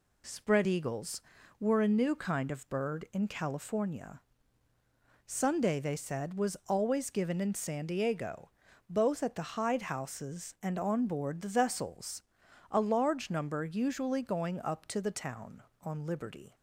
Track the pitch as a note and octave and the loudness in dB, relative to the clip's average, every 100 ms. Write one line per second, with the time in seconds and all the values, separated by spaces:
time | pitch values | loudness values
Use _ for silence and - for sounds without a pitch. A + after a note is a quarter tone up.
0 | _ _ - - - G#3 F#3+ F3+ D3 A2+ | _ _ -14 -10 4 4 6 0 0 -4
1 | C#3+ - - - - _ G#3+ A3 G#3+ G#3+ | -6 -10 -12 -20 -20 _ 2 4 6 6
2 | A#3+ D4+ - D3 C3+ C#3 - C3+ C#3 D#3 | 4 0 0 0 0 -6 -4 -2 -2 -4
3 | - F#3+ G#3 - D#3 C#3+ - G#3+ G3+ D#3+ | -4 -2 -2 -2 -4 -4 -4 -2 -2 -4
4 | G2+ - _ _ _ _ _ _ _ _ | -10 -16 _ _ _ _ _ _ _ _
5 | _ _ - - C4 E4 A3 D3 D3 D3 | _ _ -10 0 2 4 2 2 0 -2
6 | - C#3 D3 F#3+ G3+ F#3 - G3 A3 C4+ | -2 -4 -2 -2 -2 -2 0 2 4 2
7 | C4 G#3 F3 F3 G3 G3 - D3 D#3+ F3+ | 0 -2 0 0 0 -2 -4 -4 -2 0
8 | A3+ F#3+ A#2+ - - _ - - - F3+ | 0 0 -4 -8 -14 _ -20 -20 -2 4
9 | A3+ D4 A#3+ - D#3+ - A3+ B3 G3+ C3+ | 4 4 -2 -2 -6 0 2 0 0 -4
10 | C3+ - C#3 E3+ - - F#3+ F3+ F#3 A3+ | -4 -6 -8 -8 -10 -6 -2 0 2 2
11 | A#3+ D#3 C#3+ E3 G3 A3 B3 - G#2+ - | 2 0 0 -2 0 4 4 2 -4 -6
12 | - - _ _ _ - - G#3+ G#3+ A3 | -10 -10 _ _ _ -20 0 2 4 4
13 | C#4 D4 - E3 D3 D3+ D#3+ F#3 C4 C4+ | 4 0 -2 -2 0 -2 -2 0 0 0
14 | C4 C4 B3 F3+ E3+ F3+ - D#3 - G#3 | 0 0 0 -2 0 -2 -2 -4 -2 -2
15 | G3 - C#3+ A2+ A2 - - _ D#3+ D#3 | -2 -4 -6 -8 -12 -16 -20 _ -6 -4
16 | D3+ E3+ A2+ C#2+ - _ | -4 -4 -6 -10 -18 _